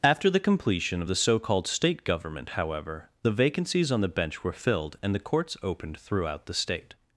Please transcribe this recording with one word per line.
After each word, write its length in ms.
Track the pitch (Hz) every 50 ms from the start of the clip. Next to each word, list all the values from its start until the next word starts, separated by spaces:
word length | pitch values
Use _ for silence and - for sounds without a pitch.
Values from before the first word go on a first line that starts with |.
| -
After 280 | 143 156 - - 196
the 80 | 180 190
completion 640 | - 208 202 180 - 117 95 87 - - 92 87 85
of 60 |
the 80 | 82 92
so 240 | - - 117 113 110
called 280 | - - 107 95 90
State 380 | - - - - 165 175 - _
government, 460 | - 87 80 80 80 78 71 65 -
however, 600 | - 98 85 80 78 76 78 80 78 78 - _ _ _ -
the 80 | 117
vacancies 580 | 104 107 127 147 147 - 175 - - 180 170 135
on 100 | 131 110
the 80 | 101
bench 360 | 90 - - 85 78 - - -
were 80 | 90
filled, 440 | 80 - - 123 113 85 76 76 - -
and 120 | - 101 98
the 120 | 98 -
courts 320 | - - 156 170 - - - -
opened 340 | 98 85 - - 80 95
throughout 480 | - - - 104 95 85 78 73 73 _
the 80 | - 92
State. 400 | - - - 90 82 - _ - _ _ _ _